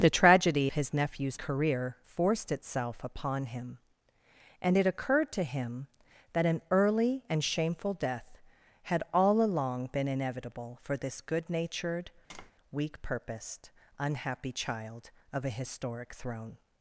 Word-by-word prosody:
The 165 - +10
tragedy 170 -6 +8
his 145 -2 -2
nephew's 145 -2 -1
career 135 -3 -1
forced 190 +2 +1
itself 125 -5 -4
upon 135 +2 -4
him, 125 +1 -10 0.8
and 180 +1 +4
it 195 - +5
occurred 275 - +3
to 190 - -1
him 130 -3 -5 0.5
that 165 0 +3
an 165 -1 +2
early 225 +7 +4
and 155 -2 0
shameful 165 +6 0
death 125 -8 -5 0.5
had 170 -2 0
all 200 +5 +7
along 135 - 0
been 140 +1 -1
inevitable 125 -3 -5
for 140 - -2
this 135 -1 -6
good 165 +1 -3
natured, 170 +1 -3 0.6
weak 145 +2 -4
purposed, 115 -4 -8 0.3
unhappy 135 -2 -3
child 115 -1 -6 0.2
of 140 0 -3
a 135 - -1
historic 125 0 -7
throne. 115 -3 -10
140 Hz, 130 wpm, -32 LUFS, 125-170 Hz, 0.8 s, The